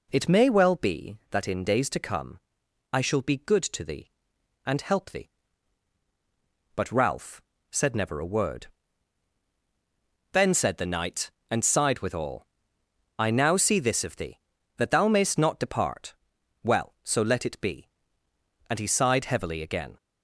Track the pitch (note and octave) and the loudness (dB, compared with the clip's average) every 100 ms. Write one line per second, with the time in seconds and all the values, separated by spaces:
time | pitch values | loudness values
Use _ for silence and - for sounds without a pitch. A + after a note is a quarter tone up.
0 | _ C#3 - F#3 C4+ G3+ F#3 F3+ G#2 D#2 | _ -2 4 4 6 6 4 4 0 -2
1 | - G#2+ _ G2+ G2+ F#2 F#2 G#2+ C#3 F3 | -8 -16 _ -4 -2 -4 2 2 0 -4
2 | - F2+ C2 - _ _ _ _ _ C3 | -4 -6 -6 -16 _ _ _ _ _ -2
3 | C3 C#3+ C3 C#3 - G#3 - - D#2+ C#2+ | 0 -2 0 -4 0 0 0 -8 -8 -10
4 | - _ _ _ _ _ - C#3+ - G3 | -12 _ _ _ _ _ -4 -4 0 -2
5 | - - - _ _ _ _ _ _ _ | -2 -14 -14 _ _ _ _ _ _ _
6 | _ _ _ _ _ _ _ - G2+ A#2 | _ _ _ _ _ _ _ -6 -2 0
7 | A#2 B1+ - - _ _ _ - C#3+ A#2+ | 0 -2 -12 -20 _ _ _ -2 -2 -2
8 | F#2 D2 E2+ G#2+ F2+ A#1+ - _ _ _ | -4 -6 -4 -2 -2 -6 -16 _ _ _
9 | _ _ _ _ _ _ _ _ _ _ | _ _ _ _ _ _ _ _ _ _
10 | _ _ _ F#3 G3 F3 G#2 - F2+ F2 | _ _ _ 2 4 4 0 0 -2 -2
11 | F2 - - _ _ A2+ - D3+ D3 B2+ | -4 -6 -10 _ _ -2 2 2 2 0
12 | - F2 D2+ A#1 _ _ _ _ _ _ | -4 -4 -6 -8 _ _ _ _ _ _
13 | _ - A2 A#2 D3 F#3+ - G#3 A#2+ - | _ -2 0 2 2 2 2 2 2 -2
14 | E2+ - D2 - _ _ _ - A#2+ D3+ | -6 -8 -12 -12 _ _ _ -6 0 2
15 | G#3 G#3 G3 - D#3 - - - D#2+ - | 4 4 2 2 2 0 -4 -2 -2 -4
16 | - _ _ _ _ _ A2 G#2+ - _ | -18 _ _ _ _ _ 0 0 0 _
17 | - - G#2+ B2 - - G2+ C2+ _ _ | -4 0 2 0 -2 -4 -6 -6 _ _
18 | _ _ _ _ _ _ _ A#2 G#2 - | _ _ _ _ _ _ _ -6 -2 2
19 | B2+ C3 - A#2 F2+ E2 D#2 F2+ C2+ - | 4 2 0 -4 -2 -6 -4 -6 -6 -14
20 | _ _ | _ _